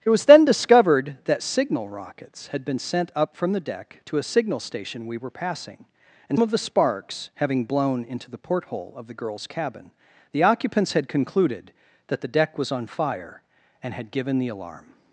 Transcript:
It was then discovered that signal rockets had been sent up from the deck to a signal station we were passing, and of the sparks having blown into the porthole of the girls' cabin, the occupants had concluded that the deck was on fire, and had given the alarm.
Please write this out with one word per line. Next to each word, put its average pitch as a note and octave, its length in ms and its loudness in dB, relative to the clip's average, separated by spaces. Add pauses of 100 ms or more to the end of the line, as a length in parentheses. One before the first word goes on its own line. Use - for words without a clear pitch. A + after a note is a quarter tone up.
It A3 60 2
was A3 160 4
then D4+ 200 12
discovered E3+ 800 4
that D3 180 0
signal C#3+ 440 -2
rockets - 600 -16
had C3+ 180 -8
been C3+ 140 -4
sent F3 360 -4
up D3+ 220 -2
from F3+ 160 -2
the G3+ 60 -2
deck G#2 460 -10
to - 120 -4
a C#3 60 0
signal G#3+ 360 0
station A2+ 460 -10
we A#2 140 -8
were B2 100 -10
passing, D#3 560 -10 (420)
and C#3+ 120 0
of A3+ 100 2
the A3 80 0
sparks - 760 -2
having C3+ 320 -2
blown C3 400 -2
into B2 240 -12
the A#2+ 80 -12
porthole A2 580 -6
of A#2 120 -16
the A#2 60 -16
girls' G#2+ 320 -10
cabin, B2 460 -10 (400)
the C#3+ 100 0
occupants G#3 520 2
had D3 160 0
concluded C#3+ 640 0 (340)
that - 140 -4
the C#3 60 -8
deck D#3 300 0
was C#3+ 140 -4
on B2 140 -4
fire, G#2 560 -6 (400)
and B2 100 -8
had A2 180 -10
given C3+ 280 -2
the B2+ 100 -2
alarm. F2+ 460 -12 (180)